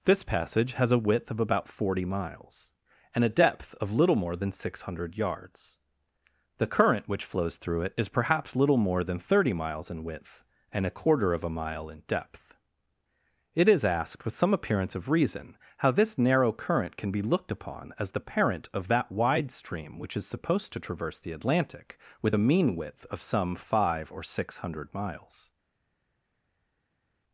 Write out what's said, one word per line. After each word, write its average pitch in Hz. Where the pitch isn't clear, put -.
This 196
passage 113
has 120
a 123
width 110
of 107
about 98
forty 95
miles, -
and 120
a 117
depth -
of 101
little 160
more 90
than 98
six -
hundred 87
yards. -
The 113
current 165
which 101
flows 85
through 85
it 92
is 110
perhaps -
little 139
more 107
than 90
thirty 185
miles 80
in 80
width, -
and 95
a 87
quarter 120
of 82
a 85
mile 80
in 78
depth. -
It 175
is 190
asked 85
with 110
some 196
appearance 98
of 87
reason, 143
how 131
this 208
narrow 127
current 113
can 101
be 101
looked 113
upon -
as 101
the -
parent 117
of 95
that 117
wide 127
stream -
which -
is 101
supposed -
to 107
traverse 80
the 85
Atlantic -
with 110
a 104
mean 123
width 76
of -
some 90
five 85
or 82
six -
hundred 78
miles. -